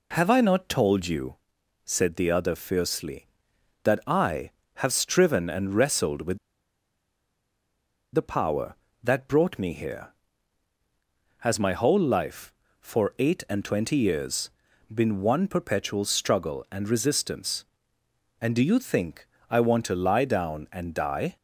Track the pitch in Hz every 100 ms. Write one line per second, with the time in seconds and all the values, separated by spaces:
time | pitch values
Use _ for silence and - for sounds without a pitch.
0 | _ 160 175 254 226 185 - - 104 101
1 | 90 78 65 - _ _ _ _ - -
2 | 90 82 87 87 90 82 - 92 87 -
3 | 80 67 _ _ _ _ _ _ 110 104
4 | - 175 131 76 - _ _ - 135 -
5 | - - 180 117 85 85 98 101 143 -
6 | 85 73 78 95 _ _ _ _ _ _
7 | _ _ _ _ _ _ _ _ _ _
8 | _ 156 - 143 87 73 58 - _ _
9 | 117 135 - 147 175 - 90 76 80 57
10 | - _ _ _ _ _ _ _ _ _
11 | _ _ _ _ 123 104 98 90 120 202
12 | 156 98 71 - - _ _ _ - 117
13 | 101 - 139 185 - 101 - 104 113 151
14 | 104 78 65 - - _ _ _ _ 113
15 | 113 101 101 143 190 180 - 101 - 101
16 | 101 - - 104 85 69 - 95 101 117
17 | 131 143 - 76 - - - _ _ _
18 | _ _ _ _ 117 117 139 247 - 127
19 | 85 - - _ _ 117 117 117 - 90
20 | 92 107 135 104 85 76 76 92 87 82
21 | 76 73 151 -